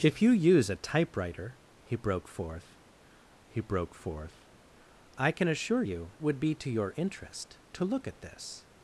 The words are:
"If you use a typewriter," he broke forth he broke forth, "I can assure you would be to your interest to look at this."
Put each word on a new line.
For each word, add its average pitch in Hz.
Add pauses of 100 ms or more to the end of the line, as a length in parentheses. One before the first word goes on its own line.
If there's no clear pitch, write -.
"If 156
you 226
use 170
a 98
typewriter," 98 (200)
he -
broke 98
forth - (640)
he -
broke 90
forth, 78 (680)
"I 143
can 175
assure 220
you 87
would 151
be 156
to 143
your 107
interest - (140)
to -
look 254
at -
this." - (180)